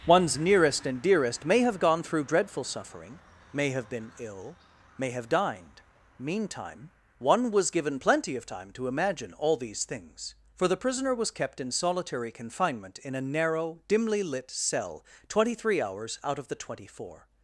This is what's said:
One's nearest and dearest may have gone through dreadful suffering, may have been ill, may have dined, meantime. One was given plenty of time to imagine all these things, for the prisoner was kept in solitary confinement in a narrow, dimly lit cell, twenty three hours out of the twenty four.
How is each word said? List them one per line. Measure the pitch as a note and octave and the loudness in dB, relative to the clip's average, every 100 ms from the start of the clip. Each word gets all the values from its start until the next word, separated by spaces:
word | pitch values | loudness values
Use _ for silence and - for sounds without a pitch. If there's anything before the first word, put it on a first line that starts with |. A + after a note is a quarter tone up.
| - | 8
One's | F3+ E3+ | 6 6
nearest | C3 E3+ G3+ D#3 - C#3+ | 2 4 6 6 4 -4
and | B2+ | 0
dearest | E3+ F3+ A#2+ - | 4 6 4 -2
may | D3+ A3+ | 2 4
have | B3 F#3+ | 4 4
gone | F3 E3 | 4 4
through | - E3 | 0 -2
dreadful | C3+ D#3+ G3 - | 2 2 2 -4
suffering, | - A2 F#2+ F2+ E2+ D3 - - - | -6 -8 -10 -14 -16 -18 -20 -20 -8
may | C#3 C#3+ | -2 0
have | C3 A2+ | -2 -4
been | A#2+ A2 - | -8 -10 -12
ill, | A2+ G2 G#2+ F3 - - - - | -12 -10 -14 -16 -20 -20 -20 -6
may | C3 | -4
have | B2 A2+ | -4 -2
dined, | E3 F#3+ G2+ E2 - - _ _ - | 0 0 -4 -14 -20 -20 _ _ -10
meantime. | C3+ G3+ G3+ - F2+ D#2+ D3+ _ _ _ | -4 -4 -4 -8 -12 -12 -20 _ _ _
One | B2 G3 B3 | 4 4 6
was | G3+ F3 | 2 2
given | E3+ D3+ C#3 | 0 -2 0
plenty | F#3 D4 G3+ B2 | 2 2 0 -8
of | - | -8
time | G2+ G2 | -12 -12
to | A2+ B2+ | -8 -4
imagine | C3+ F#3+ D#3+ G#2 | -2 -2 -2 -10
all | - D3+ D#3+ | -2 0 0
these | A#2+ G2+ | -2 -8
things, | - B2+ E2 - - - _ | -8 -8 -12 -16 -16 -16 _
for | - F#3 | -2 0
the | F#3 | 2
prisoner | B3+ B3+ C4+ | 0 -2 -2
was | A#3+ G#3+ | -2 -2
kept | - C3+ - | -2 -4 -4
in | B2+ | -6
solitary | - F3 F3+ F3 C3+ A#2 | 0 0 0 -4 -6 -6
confinement | - A#2 - F#3 A#2 F#2+ - | -8 -12 0 0 0 -12 -12
in | C#3 C3 | -8 -6
a | |
narrow, | C3+ D3+ D#3+ D#3+ E3 E3 - | -2 0 0 0 -4 -8 0
dimly | G#3 A3+ G#3 | 2 2 0
lit | F#3 C3 - | -2 -4 -6
cell, | - - C3+ F#2+ D2+ - - _ | -4 -2 -2 -4 -10 -16 -20 _
twenty | G#3 A3+ | 2 2
three | A3+ A3+ F3+ | 0 0 0
hours | G#2+ F#2+ A2+ - | 0 -4 -10 -6
out | C#3 C#3+ | -4 -4
of | B2+ | -6
the | |
twenty | - - A2 G2+ | -10 -8 -12 -14
four. | - G2 D#2+ _ _ | -14 -14 -14 _ _